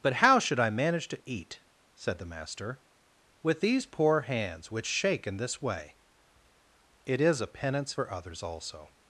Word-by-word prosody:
"But 140 Hz, -, +3 dB
how 260 Hz, -, +9 dB
should 150 Hz, -, +1 dB
I 115 Hz, -2 st, +5 dB
manage 155 Hz, +8 st, +1 dB
to -, -, -8 dB
eat," 115 Hz, -10 st, -9 dB, 0.3 s
said -, -, -4 dB
the -, -, -12 dB
master, 85 Hz, +10 st, -9 dB, 0.6 s
"with 160 Hz, +1 st, +1 dB
these 255 Hz, +6 st, +3 dB
poor 155 Hz, -, +4 dB
hands 105 Hz, -, -4 dB
which 115 Hz, 0 st, -4 dB
shake 190 Hz, -, +1 dB
in 100 Hz, -1 st, -4 dB
this 125 Hz, +2 st, -4 dB
way? 95 Hz, -, -5 dB, 1.1 s
It 130 Hz, +1 st, 0 dB
is 165 Hz, -1 st, +5 dB
a -, -, -2 dB
penance 140 Hz, 0 st, -3 dB
for 135 Hz, -, -3 dB
others 90 Hz, -2 st, -9 dB
also." 80 Hz, -2 st, -9 dB
130 Hz, 170 wpm, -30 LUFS, 95-155 Hz, 1.1 s, how